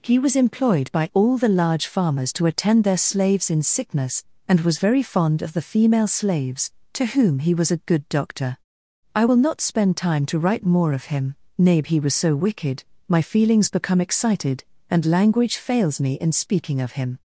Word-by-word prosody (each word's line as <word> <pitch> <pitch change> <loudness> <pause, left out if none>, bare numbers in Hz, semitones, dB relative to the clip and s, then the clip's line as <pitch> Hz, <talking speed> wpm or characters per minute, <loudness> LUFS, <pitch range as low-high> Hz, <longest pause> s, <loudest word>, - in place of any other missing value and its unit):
He 240 +1 +3
was 275 0 +1
employed 235 - +1
by 160 -1 -2
all 220 +6 +3
the 245 -3 +1
large 165 -4 +1
farmers 145 -9 -2
to 170 0 -1
attend 210 +7 +3
their 195 -2 +2
slaves 195 +1 +1
in 155 -2 0
sickness, 150 - -2 0.2
and 180 -3 +4
was 165 -2 0
very 225 - +2
fond 165 -9 -1
of - - -7
the 170 - -3
female 220 +5 +2
slaves, 150 - -2 0.2
to 260 - -1
whom 215 - +1
he 175 +4 +1
was 170 -1 0
a 175 - 0
good 155 -2 -2
doctor. 135 -3 -4 0.6
I 215 +2 +3
will 250 +2 +4
not 290 +6 +2
spend 200 -6 0
time 155 -5 -1
to 165 - -2
write 190 +8 -1
more 175 -4 +2
of 130 -2 -6
him; 135 -3 -4 0.2
nay 180 -4 +4
he 160 +2 0
was 145 -2 0
so 160 -2 +1
wicked, 155 -7 -4 0.2
my 170 -3 +3
feelings 220 +2 +3
become 185 -1 0
excited, 175 - -1 0.3
and 170 -2 +1
language 215 +7 +3
fails 210 - -1
me 135 -1 -1
in 160 +2 -2
speaking 155 -4 -1
of 125 -1 -6
him. 130 -2 -6
175 Hz, 195 wpm, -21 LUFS, 150-215 Hz, 0.6 s, and